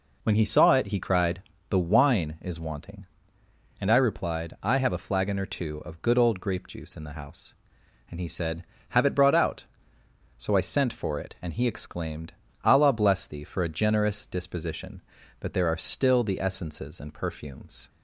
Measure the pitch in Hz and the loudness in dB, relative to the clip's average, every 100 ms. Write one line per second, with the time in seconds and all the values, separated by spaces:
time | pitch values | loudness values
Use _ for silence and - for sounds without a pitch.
0 | _ _ 110 107 107 147 175 135 98 98 | _ _ 0 2 4 6 6 4 2 -4
1 | - 92 85 87 - _ _ 95 85 107 | 2 2 2 -2 -10 _ _ 0 4 4
2 | 143 113 78 78 92 82 82 76 - - | 4 2 -2 -6 -8 -6 -6 -8 -10 -16
3 | - _ _ _ _ _ _ - 98 120 | -18 _ _ _ _ _ _ -4 2 4
4 | 127 - 85 82 82 - 101 131 131 90 | 2 -2 -4 -4 -4 -6 -2 0 0 -2
5 | - 95 95 98 95 - 80 76 - 82 | -2 0 0 -2 -4 -4 -6 -6 -8 -4
6 | 117 120 120 95 98 92 - - 78 80 | 0 4 4 2 -2 -4 -4 -12 -10 -10
7 | 76 73 71 - - _ _ _ _ _ | -8 -8 -8 -8 -8 _ _ _ _ _
8 | _ 85 87 - 82 82 - _ _ 131 | _ -6 -4 -2 -2 -4 -8 _ _ 2
9 | 131 - 139 160 107 - - _ _ _ | 2 4 4 4 0 -4 -20 _ _ _
10 | _ _ _ _ - 98 - 143 131 - | _ _ _ _ 0 2 2 0 0 -2
11 | 80 73 - - 87 76 123 - - 87 | -4 -4 -6 -8 -6 0 -2 -2 -6 -4
12 | 80 78 82 _ _ _ 110 135 147 110 | -4 -4 -10 _ _ _ 4 6 4 4
13 | 104 95 - 73 73 - 85 78 107 107 | 4 4 -2 -6 -6 -2 -2 0 2 2
14 | 104 - - 92 - 82 80 80 - 85 | 0 -2 -6 -6 -4 -4 -4 -6 -10 -14
15 | _ - - _ - 95 85 80 - - | _ -20 -20 _ -4 0 0 2 -2 0
16 | 131 127 107 92 95 - 80 - 73 78 | 2 2 2 0 -2 -2 -4 -6 -8 -8
17 | 73 - 90 - 73 67 - - - _ | -10 -4 -6 -4 -12 -12 -14 -16 -18 _